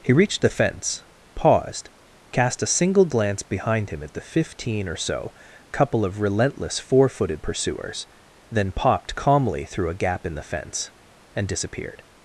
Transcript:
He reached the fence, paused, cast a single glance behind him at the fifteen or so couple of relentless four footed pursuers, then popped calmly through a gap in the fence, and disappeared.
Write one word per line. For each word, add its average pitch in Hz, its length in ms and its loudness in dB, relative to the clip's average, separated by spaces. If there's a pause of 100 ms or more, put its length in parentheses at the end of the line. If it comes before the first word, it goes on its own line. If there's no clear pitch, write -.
He 127 120 4
reached 185 280 4
the 113 80 4
fence, - 540 -2 (320)
paused, - 560 2 (400)
cast 123 320 0
a - 100 -2
single 190 320 4
glance 107 380 0
behind 107 480 -2
him 76 100 -8
at 73 140 -14
the - 60 -8
fifteen 110 680 -4
or 82 80 -4
so - 380 -6 (380)
couple - 320 2
of 98 160 -2
relentless 104 600 0
four 131 280 6
footed 82 360 -2
pursuers, - 640 -6 (420)
then 101 220 0
popped - 440 0
calmly 117 500 2
through 87 240 -4
a 85 60 -4
gap 92 300 -2
in 82 120 -6
the 73 60 -8
fence, - 500 -8 (420)
and 101 140 -2
disappeared. - 560 -8 (200)